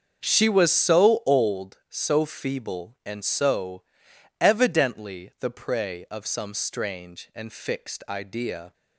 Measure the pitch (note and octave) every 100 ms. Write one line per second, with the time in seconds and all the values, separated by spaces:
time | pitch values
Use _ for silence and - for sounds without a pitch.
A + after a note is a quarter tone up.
0 | _ _ - - A3 G3 E3+ - - E3+
1 | G#3 A3 - C#3 A2 F#2+ F#2+ - _ -
2 | - D3+ D#3 - C3+ C3+ G#2+ F2+ F#2 _
3 | - G#2 - - C#3+ A2+ F#2 F#2 _ _
4 | _ - _ _ F#3 A3 B3 D#3 C3 -
5 | G#2 F#2 F#2+ _ B2+ - - A#2+ G2+ F2
6 | - A2 - - G#2 G2+ - - G#2 F#2
7 | F2 F2 - - A2 - - A2+ - -
8 | - G2+ G2+ A2+ A#2+ E2+ F2 _ _